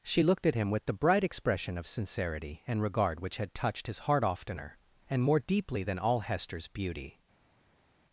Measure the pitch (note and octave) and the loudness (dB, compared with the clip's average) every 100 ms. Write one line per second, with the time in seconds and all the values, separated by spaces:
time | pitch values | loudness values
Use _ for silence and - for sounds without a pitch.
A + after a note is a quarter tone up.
0 | - - E3 F#3+ E3 A#2 G2+ G#2+ - G#2 | 2 4 4 4 2 2 2 2 0 2
1 | D3+ G3 F#3+ - - F#2+ - F2 E2+ - | 4 4 2 0 0 0 -2 -4 -4 -4
2 | G2+ - F2 D#2 D2+ D#2+ - A2 G#2+ G2 | -4 -2 -2 -2 -6 -10 -4 0 0 2
3 | F#2+ D#2+ F#2 - G2+ - A#2+ - - - | 0 0 -6 -6 -6 -2 -2 -2 -8 -6
4 | - D3 G#2+ F2+ - E2+ D2 - _ _ | 0 2 2 -2 -6 -8 -10 -16 _ _
5 | _ C3 B2+ D3+ - G3+ - A2 F#2+ F#2 | _ 0 4 2 2 -2 0 -4 -2 0
6 | G#2+ A#2+ G2 F#2 - E2+ - - F#2 D2+ | 2 2 0 -4 -4 -6 -8 -4 -4 -4
7 | C#2 _ _ _ _ _ _ _ _ _ | -10 _ _ _ _ _ _ _ _ _
8 | _ | _